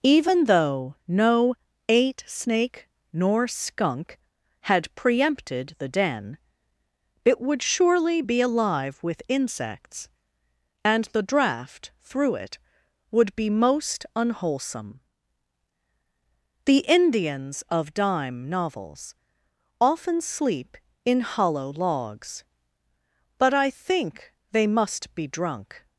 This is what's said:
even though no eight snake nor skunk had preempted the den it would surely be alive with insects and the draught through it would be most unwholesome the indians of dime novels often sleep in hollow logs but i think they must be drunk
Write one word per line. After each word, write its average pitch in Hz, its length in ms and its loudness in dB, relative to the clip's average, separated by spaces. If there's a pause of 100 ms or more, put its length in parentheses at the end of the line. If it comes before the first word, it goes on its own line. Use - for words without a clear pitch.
even 320 420 6
though 147 500 2 (120)
no 233 460 4 (340)
eight 247 380 2
snake - 640 -4 (240)
nor 202 340 0
skunk - 680 -4 (440)
had 180 340 0
preempted 240 800 -2
the 139 120 -6
den 131 480 -2 (880)
it 254 160 4
would 262 220 -2
surely 339 600 2
be 240 200 -2
alive 202 640 -2
with 170 240 -4
insects 233 800 -4 (800)
and 214 200 2
the 214 160 -2
draught 190 760 -2
through 254 360 -2
it 101 220 -12 (540)
would 214 240 2
be 214 140 -2
most 247 560 0 (100)
unwholesome 143 840 -6 (1600)
the 277 220 4
indians 175 840 2
of 160 240 -2
dime 143 560 -2
novels 135 680 -8 (680)
often 330 400 2
sleep 185 560 -4 (260)
in 247 180 2
hollow 147 520 -2
logs 139 680 -6 (920)
but 262 160 4
i 277 160 2
think - 640 -4 (180)
they 214 160 2
must 214 460 -2
be 156 140 -8
drunk 143 560 -8 (140)